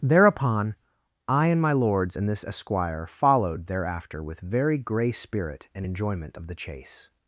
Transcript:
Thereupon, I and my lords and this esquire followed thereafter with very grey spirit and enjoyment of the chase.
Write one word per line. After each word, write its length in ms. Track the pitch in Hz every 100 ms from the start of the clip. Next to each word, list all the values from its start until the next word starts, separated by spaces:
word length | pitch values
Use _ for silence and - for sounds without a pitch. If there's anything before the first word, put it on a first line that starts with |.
Thereupon, 720 | 131 165 202 202 131 107 107 104 _ _ _ _ -
I 200 | 139 160
and 140 | 165
my 120 | 160
lords 440 | 139 117 98 92
and 140 | - 101
this 160 | 104
esquire 600 | - - - 98 87 80
followed 600 | 80 - 139 135 92 82 85
thereafter 560 | 95 87 85 - 78
with 160 | 78 82
very 400 | 90 120 147 151
grey 320 | 120 110 120
spirit 580 | 117 - 107 82 69 -
and 100 | 95
enjoyment 560 | 92 92 104 92 76
of 120 | - 85
the 80 |
chase. 560 | 85 - 69 - - - _